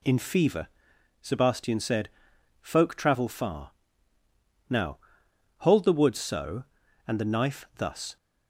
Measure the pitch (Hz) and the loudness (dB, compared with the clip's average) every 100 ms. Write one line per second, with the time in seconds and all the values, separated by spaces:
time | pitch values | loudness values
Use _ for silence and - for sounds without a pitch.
0 | - 127 - 185 147 82 - _ _ _ | 2 0 2 2 2 0 -10 _ _ _
1 | _ _ - 131 127 120 - 110 - 110 | _ _ -6 2 2 2 -4 -4 -2 -4
2 | 104 _ _ _ _ _ - 160 160 - | -4 _ _ _ _ _ 0 2 2 0
3 | 151 123 120 - 113 78 71 _ _ _ | 0 0 -2 -4 -8 -8 -14 _ _ _
4 | _ _ _ _ _ _ _ 120 85 69 | _ _ _ _ _ _ _ -2 -2 -8
5 | _ _ _ _ _ _ 165 208 185 156 | _ _ _ _ _ _ 4 4 4 4
6 | 147 - - 92 71 104 - _ _ _ | 4 2 -6 -6 -6 -8 -12 _ _ _
7 | - 110 107 113 135 135 - - 95 - | -6 -2 0 0 -2 -4 -16 -8 -8 -6
8 | - - _ _ | -14 -14 _ _